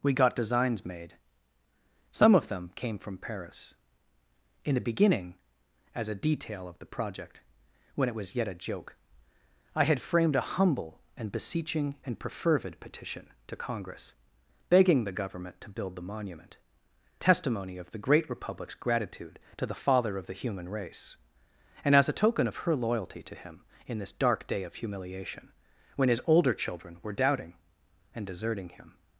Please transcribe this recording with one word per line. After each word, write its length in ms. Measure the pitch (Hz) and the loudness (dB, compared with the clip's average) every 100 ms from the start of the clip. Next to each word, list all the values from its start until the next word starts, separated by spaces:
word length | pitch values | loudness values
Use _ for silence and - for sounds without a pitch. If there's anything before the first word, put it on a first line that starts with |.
We 100 | 143 | 2
got 220 | 131 127 | 4 4
designs 480 | - 110 120 127 110 | 4 2 2 2 0
made 320 | 92 87 85 - _ _ _ _ _ _ _ _ _ | -6 -10 -12 -16 _ _ _ _ _ _ _ _ _
some 220 | - 127 | 4 8
of 140 | 196 - | 8 4
them 240 | 92 90 | -6 -6
came 220 | - 120 107 | -6 -6 -6
from 220 | - 95 | -8 -8
Paris. 560 | - 104 85 - - - _ _ _ _ _ _ _ _ | -6 -8 -8 -12 -14 -16 _ _ _ _ _ _ _ _
In 80 | - | 0
the 80 | 127 | 0
beginning 540 | 107 113 202 120 87 - _ _ _ _ _ | 0 4 6 6 -2 -14 _ _ _ _ _
as 160 | 131 107 | -4 -4
a 140 | 101 | 0
detail 440 | 151 147 - 98 90 | 0 0 -2 -8 -8
of 120 | 85 | -12
the 80 | - | -10
project 560 | - 107 98 87 - _ _ _ _ _ | -4 -4 -4 -12 -16 _ _ _ _ _
when 160 | - 127 | -2 0
it 60 | |
was 200 | 110 98 | 0 -4
yet 120 | 120 110 | -2 -2
a 80 | |
joke 400 | 87 - 98 - - _ - _ _ _ _ _ | -4 -6 -6 -6 -20 _ -20 _ _ _ _ _
I 80 | 156 | 0
had 180 | 151 135 | 2 2
framed 340 | - 165 165 | 2 2 4
a 200 | 135 - | 2 0
humble 460 | - 190 127 82 - _ | 2 4 4 -4 -12 _
and 160 | - 110 | -8 -4
beseeching 680 | 104 - 170 160 160 143 139 | -2 0 -2 -2 -2 -2 -4
and 140 | - 113 | -8 -6
perfervid 600 | - - 170 147 95 82 | -6 -2 2 2 0 -10
petition 500 | - - - - - - | -12 -10 -10 -12 -14 -20
to 100 | - | -14
Congress 580 | - - 110 92 - - _ _ _ _ _ _ | -8 -6 -6 -6 -10 -12 _ _ _ _ _ _
begging 320 | 185 180 139 | 6 8 6
the 160 | 101 95 | 4 -2
government 420 | 98 90 90 - | -4 -6 -10 -10
to 140 | - | -10
build 200 | 101 98 | -4 -4
the 140 | 90 90 | -4 -6
monument, 480 | 107 101 82 - - _ _ _ _ _ _ | -6 -6 -8 -14 -20 _ _ _ _ _ _
testimony 540 | - - 143 107 92 90 | 2 4 2 -2 -4 -8
of 140 | 87 | -10
the 140 | 104 | -8
Great 240 | 123 151 - | 2 2 2
Republic's 460 | 92 - 92 90 | -8 -8 -8 -10
gratitude 640 | - 123 117 101 - 85 - - | -6 -2 0 -2 -8 -12 -14 -20
to 100 | - | -6
the 180 | 113 101 | -6 -2
Father 340 | - 131 117 95 | 4 4 4 -4
of 100 | 90 | -6
the 60 | |
Human 340 | 92 120 95 87 | -6 -4 -4 -6
Race 480 | 104 90 - - - _ _ _ _ _ - | -6 -6 -6 -8 -10 _ _ _ _ _ -4
and 100 | 143 | 4
as 140 | 143 139 | 6 6
a 100 | - | 4
token 300 | 214 226 117 | 2 4 -2
of 180 | - - | -2 -2
her 80 | |
loyalty 480 | 143 117 120 92 90 | 0 0 -2 -4 -12
to 120 | - | -12
him 280 | 85 87 82 _ - - | -12 -14 -16 _ -20 -8
in 120 | 113 | -6
this 120 | 101 | -6
dark 380 | - 131 113 - | 0 2 2 -2
day 160 | 104 | -4
of 100 | 90 | -4
humiliation 760 | - 110 98 92 95 95 - - _ _ _ _ | -8 -6 -6 -8 -8 -8 -12 -16 _ _ _ _
when 140 | - 127 | 0 2
his 120 | 117 - | 2 6
older 280 | 160 143 | 6 6
children 440 | 104 - 87 90 85 | 0 -4 -6 -12 -10
were 100 | 107 | -8
doubting 420 | 104 131 135 85 - _ _ _ _ _ | 0 0 0 -6 -16 _ _ _ _ _
and 140 | 120 98 | -8 -6
deserting 440 | 87 110 104 90 | -4 -2 -4 -6
him. 260 | - 85 _ _ | -14 -20 _ _